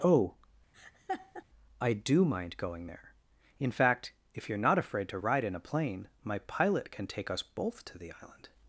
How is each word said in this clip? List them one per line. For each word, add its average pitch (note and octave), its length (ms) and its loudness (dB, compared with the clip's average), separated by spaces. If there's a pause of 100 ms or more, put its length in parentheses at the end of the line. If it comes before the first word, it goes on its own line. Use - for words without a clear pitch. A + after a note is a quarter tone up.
"Oh, D3 320 6 (1400)
I A#2+ 120 2
do C3 320 4
mind F2+ 320 -2
going F2 300 -6
there. - 300 -14 (440)
In C3 120 0
fact, B2 420 2 (220)
if - 140 -10
you're G#2+ 100 -2
not D3 200 4
afraid G2+ 300 -4
to G2 100 -6
ride A#2 280 0
in F#2+ 100 -4
a F2 60 -8
plane, A2 480 -4 (140)
my G#2 160 -4
pilot F3+ 520 -2
can G2 160 -8
take - 240 -8
us F#2 120 -4
both - 420 -6
to - 140 -16
the E2+ 220 -14
island." - 280 -20 (200)